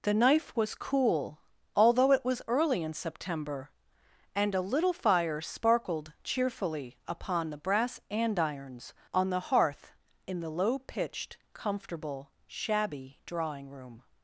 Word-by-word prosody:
The 210 - +2
knife 265 +9 +5
was 220 -2 +1
cool, 225 - 0 0.3
although 240 +5 +7
it 270 -3 +5
was 255 -1 0
early 260 - +2
in 160 0 -4
September, 150 -4 -5 0.6
and 205 0 +1
a 185 - +3
little 300 - +2
fire 170 - +2
sparkled 170 -6 +1
cheerfully 165 - -2
upon 170 -2 -2
the 150 - -7
brass 205 +9 0
andirons 155 - -2 0.2
on 185 0 +3
the 180 0 +1
hearth 150 -5 +2 0.3
in 185 -2 -4
the 165 -1 -5
low 195 +12 +1
pitched, 265 - -5 0.2
comfortable, 155 -9 -5
shabby 150 -12 -3
drawing 155 -5 -4
room. 130 -3 -14
180 Hz, 130 wpm, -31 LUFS, 150-230 Hz, 0.6 s, although